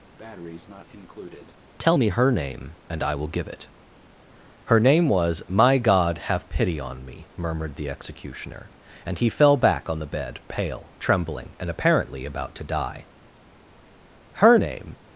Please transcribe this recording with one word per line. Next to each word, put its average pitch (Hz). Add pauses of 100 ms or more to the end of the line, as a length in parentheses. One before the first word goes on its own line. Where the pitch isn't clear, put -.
(1800)
"Tell 170
me 123
her 120
name 71 (120)
and 80
I 71
will -
give 85
it." - (960)
"Her 110
name 151
was, 85
My 120
God, 92
have -
pity 90
on 65
me!" -
murmured 80
the 71
executioner; - (340)
and 87
he 120
fell 143
back 95
on 80
the 78
bed, 69
pale, 78
trembling, 85
and 87
apparently 82
about 69
to 76
die. 69 (1400)
"Her 233
name!" 76 (160)